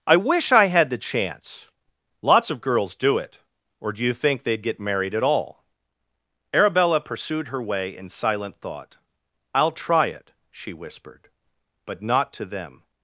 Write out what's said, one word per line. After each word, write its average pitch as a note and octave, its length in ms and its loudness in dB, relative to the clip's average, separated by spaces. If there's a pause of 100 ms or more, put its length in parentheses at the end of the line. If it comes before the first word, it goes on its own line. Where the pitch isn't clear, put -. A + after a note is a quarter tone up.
I D#3 80 8
wish C4+ 360 2
I A3+ 140 8
had F3 240 2
the B2 80 -2
chance! - 680 -6 (560)
Lots F3 260 4
of C3+ 100 -4
girls A2 360 0
do C3 240 2
it; - 180 -10 (420)
or G#2+ 140 -6
do G#2 80 -10
you A#2+ 140 0
think C#3 280 0
they'd A2+ 200 -2
get A2 160 -4
married G2 340 -4
at A2 100 -2
all?" C3+ 440 -2 (880)
Arabella E3+ 480 4
pursued D#3 480 -6
her B2+ 120 -4
way G2 360 -4
in F#2+ 100 -12
silent G#2 540 -4
thought. D2 340 -12 (580)
"I'll D3+ 200 2
try D#3+ 320 2
it!" - 260 -10 (200)
she - 200 -12
whispered; D#2 560 -16 (580)
but F#2+ 160 -8
not B2 320 0
to G#2+ 120 -8
them. F2+ 400 -10 (180)